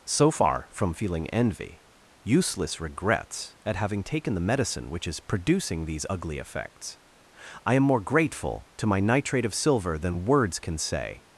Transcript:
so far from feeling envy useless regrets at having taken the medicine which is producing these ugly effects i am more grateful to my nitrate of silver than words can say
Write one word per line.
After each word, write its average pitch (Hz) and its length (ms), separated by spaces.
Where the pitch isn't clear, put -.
so 151 260
far 65 400
from 87 220
feeling 82 340
envy - 560
useless 101 560
regrets 82 760
at 107 100
having 101 280
taken 151 320
the 87 60
medicine 92 500
which 87 160
is 82 120
producing 90 640
these 78 240
ugly 82 280
effects - 640
i 117 100
am 135 80
more 135 180
grateful 104 760
to - 100
my 98 120
nitrate 120 460
of 104 100
silver 92 420
than 87 280
words 120 340
can 82 180
say 60 460